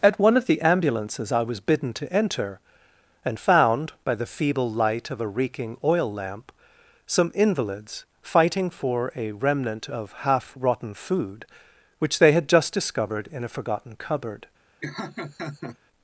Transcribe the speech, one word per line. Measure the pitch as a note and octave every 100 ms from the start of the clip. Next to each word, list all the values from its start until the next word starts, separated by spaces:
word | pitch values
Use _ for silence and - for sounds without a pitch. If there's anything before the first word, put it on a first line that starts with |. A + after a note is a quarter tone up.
"At | G3+ G3
one | G#3
of | B3 A#3+
the | D#3
ambulances | D#3+ F3+ D#3+ A2+ G#2+ - G#2+
I | A#2+
was | A#2 A2+
bidden | - D#3 C3
to | - D3
enter, | F#3+ A3 - G2+ G2 _ _ _ _ _ _
and | - A2
found, | - F3 B2 A#2 D#3 -
by | -
the | A2 A#2
feeble | - D3 C3+ A#2+
light | A2 A2 A2+ -
of | A#2
a | A2
reeking | G2+ C3 - A2+ A#2
oil | C#3+ F3 B2
lamp, | G#2 F#2+ G2+ - _ _ _ _ _
some | - - E3+
invalids | - G#3+ D#3+ G#2+ G2+ G#2+ - - _
fighting | - E3 E3+ G3 F3+
for | - C3 B2 B2 -
a | A2
remnant | G#2 C#3 C#3+ A#2+ A2 -
of | B2 G#2 -
half | C#3 C3 -
rotten | C3+ B2+ B2 A#2
food | G2+ - F#3 G2+ G#2 - - - _ _ _
which | D#3 -
they | D#3+
had | D#3 C#3+
just | E3+ -
discovered | G3+ - - G#2 G#2+ G#2
in | D3
a | A#2
forgotten | - A#2+ G#2 A#2+ G#2+
cupboard. | - D3 A#2 G#2 - _ _ _ - - F3 C#3+ D#3 - D#3+ D3 D3 A#2 _ _